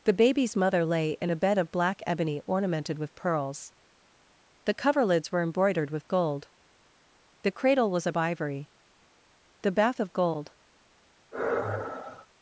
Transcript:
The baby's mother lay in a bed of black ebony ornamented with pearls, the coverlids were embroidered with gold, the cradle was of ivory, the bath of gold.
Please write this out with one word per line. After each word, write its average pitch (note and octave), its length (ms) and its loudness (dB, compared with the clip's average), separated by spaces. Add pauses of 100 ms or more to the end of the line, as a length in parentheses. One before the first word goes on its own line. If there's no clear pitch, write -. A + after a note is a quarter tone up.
The G#3+ 100 2
baby's A#3+ 420 4
mother F#3 280 2
lay D#3+ 360 0
in F3 100 -2
a E3+ 60 0
bed F#3+ 240 2
of E3 140 -2
black F3+ 340 -2
ebony D#3+ 400 -2
ornamented E3+ 520 -2
with D3+ 160 -8
pearls, C#3+ 580 -4 (920)
the G#3 100 0
coverlids A#3 560 2
were F3+ 100 0
embroidered E3+ 500 0
with D3+ 160 -6
gold, D#3+ 420 -2 (920)
the G3 80 0
cradle C4 400 2
was F3 160 0
of E3 80 -2
ivory, D#3 540 -4 (960)
the G3 100 0
bath G#3+ 260 2
of G3 140 -4
gold. D#3+ 400 -2 (1900)